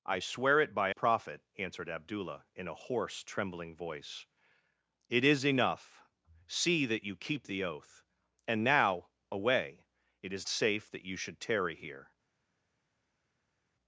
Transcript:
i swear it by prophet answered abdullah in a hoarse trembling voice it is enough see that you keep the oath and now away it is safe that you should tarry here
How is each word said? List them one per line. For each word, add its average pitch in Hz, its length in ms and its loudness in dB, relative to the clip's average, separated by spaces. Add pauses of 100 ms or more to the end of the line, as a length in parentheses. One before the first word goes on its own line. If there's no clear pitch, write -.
i 95 120 0
swear 135 420 2
it 139 140 0
by 98 220 2
prophet 101 560 0 (120)
answered 90 320 -8
abdullah 82 540 -6 (140)
in 92 100 -8
a 85 80 -6
hoarse - 480 -4
trembling 85 500 -6
voice 80 540 -10 (840)
it 120 140 4
is 139 220 4
enough 123 580 2 (440)
see 165 400 0
that 110 180 -2
you 98 140 -6
keep - 260 -6
the 95 180 -4
oath 80 400 -8 (460)
and 110 160 2
now 113 460 4 (200)
away 101 540 0 (380)
it 95 100 -6
is 95 160 -6
safe 107 440 0
that - 160 -12
you 92 100 -6
should - 240 -10
tarry 92 340 0
here 71 380 -14 (1800)